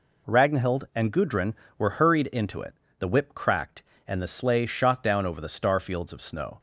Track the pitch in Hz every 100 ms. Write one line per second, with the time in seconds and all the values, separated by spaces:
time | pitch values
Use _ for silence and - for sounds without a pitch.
0 | _ _ - 117 147 147 123 131 - 117
1 | 113 156 185 107 98 107 - _ 104 -
2 | 160 160 139 123 104 - 50 _ _ _
3 | 92 120 - - - 92 71 - _ _
4 | - 95 90 - 127 120 117 - 127 123
5 | 110 101 95 80 78 - 104 95 - 87
6 | 87 - - 78 67 -